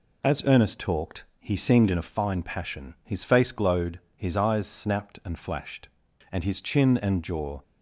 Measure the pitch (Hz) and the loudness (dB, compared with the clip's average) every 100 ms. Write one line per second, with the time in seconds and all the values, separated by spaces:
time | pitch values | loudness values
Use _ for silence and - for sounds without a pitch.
0 | _ _ 135 147 139 131 104 - - 80 | _ _ 0 0 4 6 6 0 -2 -2
1 | 80 - - _ - 98 - 120 107 87 | -4 -14 -20 _ -4 -2 4 6 6 2
2 | - - 104 95 - - 87 - 69 - | -2 -4 -2 -4 -6 -8 -8 -10 -14 -18
3 | _ 95 - 123 123 - 98 90 87 82 | _ -6 2 4 4 0 0 2 -2 -8
4 | _ _ 92 85 107 110 104 - 104 101 | _ _ -4 0 0 0 -2 -4 -2 -2
5 | - - - 82 - 78 - - - _ | -4 -14 -10 -8 -6 -8 -8 -18 -20 _
6 | _ _ _ 92 85 95 - 147 135 123 | _ _ _ -4 -2 -4 -2 2 4 2
7 | 101 95 82 80 73 71 _ _ | 0 -2 -2 -6 -6 -10 _ _